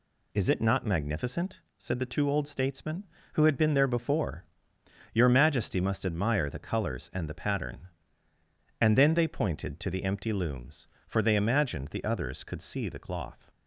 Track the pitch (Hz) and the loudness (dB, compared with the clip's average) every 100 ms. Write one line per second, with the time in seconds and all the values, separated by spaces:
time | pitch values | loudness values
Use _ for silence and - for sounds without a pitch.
0 | _ _ _ 104 95 - 113 127 104 87 | _ _ _ 0 2 2 2 0 2 0
1 | 73 78 123 - 185 - _ _ - 123 | 0 -2 -2 -2 -4 -8 _ _ -4 -4
2 | 123 - 143 147 143 - 135 - 156 165 | -2 0 0 0 -2 -2 -2 -4 -8 -8
3 | - _ - - 151 139 156 139 135 123 | -10 _ -6 2 2 4 2 4 2 0
4 | - 156 82 73 - _ _ _ _ - | 0 -2 -2 -6 -16 _ _ _ _ -20
5 | - 113 123 123 156 143 - 92 95 98 | -4 4 6 6 4 2 0 0 0 0
6 | 95 85 107 107 73 76 - 113 90 64 | -2 0 0 0 0 -4 -4 -2 -2 -4
7 | - 92 80 73 104 101 64 58 87 _ | -6 -4 -4 -4 -2 -2 -4 -8 -16 _
8 | _ _ _ _ _ _ _ _ 113 107 | _ _ _ _ _ _ _ _ 4 6
9 | 147 160 160 - 104 78 78 73 95 92 | 6 4 0 0 -2 0 -6 -4 -4 -2
10 | 95 98 113 101 85 65 65 - - _ | -2 -2 -2 -2 -2 -4 -10 -14 -16 _
11 | _ 113 107 107 107 135 143 76 69 - | _ 0 2 2 2 0 -2 -4 -6 -4
12 | 107 110 67 65 - 82 - - 101 76 | -4 -2 -4 -6 -8 -8 -6 -4 -6 -8
13 | - 87 58 - - _ | -8 -8 -8 -14 -20 _